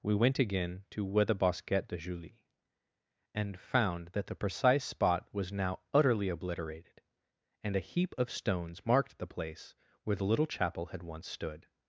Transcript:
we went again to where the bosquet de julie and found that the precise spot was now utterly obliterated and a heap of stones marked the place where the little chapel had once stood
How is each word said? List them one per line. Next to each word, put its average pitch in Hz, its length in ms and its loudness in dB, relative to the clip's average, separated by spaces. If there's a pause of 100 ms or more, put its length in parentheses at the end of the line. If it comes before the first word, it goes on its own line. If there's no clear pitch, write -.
we 104 120 2
went 123 240 4
again 95 520 0
to 104 140 -4
where 101 200 4
the 104 100 2
bosquet 95 520 0
de 92 100 -6
julie 85 480 -10 (880)
and 101 260 -2
found 87 500 0
that 101 180 -4
the 92 80 -6
precise 131 480 2
spot - 480 0
was 95 200 -4
now 95 280 -2 (140)
utterly 120 360 2
obliterated 85 720 -6 (640)
and 101 120 -2
a 95 40 4
heap - 380 -2
of 127 120 -2
stones 87 560 -4
marked 127 320 2
the 90 100 -8
place - 480 -8 (280)
where 104 120 0
the 98 100 -4
little 127 220 2
chapel 87 400 -2
had 87 160 -10
once 82 240 -10
stood 78 400 -8 (200)